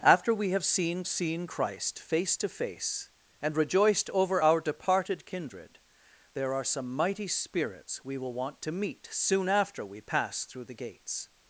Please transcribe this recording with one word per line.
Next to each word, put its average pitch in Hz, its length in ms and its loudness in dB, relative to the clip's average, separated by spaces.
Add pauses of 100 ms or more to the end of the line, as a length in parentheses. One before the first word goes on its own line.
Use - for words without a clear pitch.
After 180 300 8
we 202 160 0
have 180 160 0
seen 175 420 0
seen 170 400 -2
Christ 104 520 -4
face 175 380 0
to 196 140 -4
face, - 600 -6 (300)
and 151 160 -2
rejoiced 180 540 4
over 185 320 2
our 165 200 6
departed 180 680 0
kindred, 120 500 -10 (560)
there 135 180 -2
are 135 120 0
some 127 280 -4
mighty 185 360 0
spirits - 760 -4
we 135 140 -6
will 127 160 -4
want 127 300 -6
to 156 80 -4
meet 180 400 -6
soon 190 360 0
after 190 380 0
we 101 160 -10
pass 120 440 -4
through 127 200 -12
the 123 80 -14
gates." - 560 -10 (200)